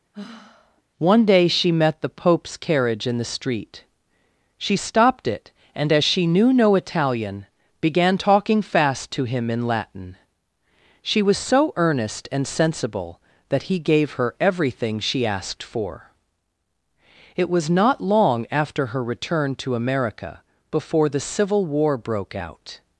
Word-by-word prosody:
One 205 +8 +5
day 185 -4 +6
she 175 +2 +3
met 155 -1 +2
the - - -4
Pope's 170 -4 0
carriage 120 - -1
in 120 -1 -2
the 115 -1 -5
street. 120 -6 -6 0.7
She 200 - -1
stopped 240 +7 +2
it, - - -5 0.2
and 150 +2 -2
as 150 -2 +5
she 180 +4 +3
knew 205 +10 +4
no 220 -5 +5
Italian, 115 - -2 0.3
began 180 +4 +2
talking 205 +2 +3
fast 145 - 0
to 140 - -3
him 120 -1 -4
in 115 +1 -3
Latin. 95 -5 -5 0.8
She 215 - +1
was 200 -1 +3
so 280 +4 +2
earnest 140 - -1
and 135 0 -2
sensible 130 - -3 0.3
that 140 -1 -1
he 190 -1 -2
gave 150 -3 +1
her 120 -2 -3
everything 135 - 0
she 120 +4 -1
asked 100 -3 -5
for. - - -8 1.3
It 180 -1 0
was 175 -3 0
not 205 +11 +3
long 190 - +2
after 145 -1 -1
her 130 +2 -5
return 135 +4 -3
to 130 -1 -4
America 125 -1 -4 0.3
before 155 0 +1
the 140 -1 -3
Civil 205 +2 0
War 150 -2 0
broke 110 -4 -7
out. - - -12
150 Hz, 145 wpm, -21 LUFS, 120-185 Hz, 1.3 s, day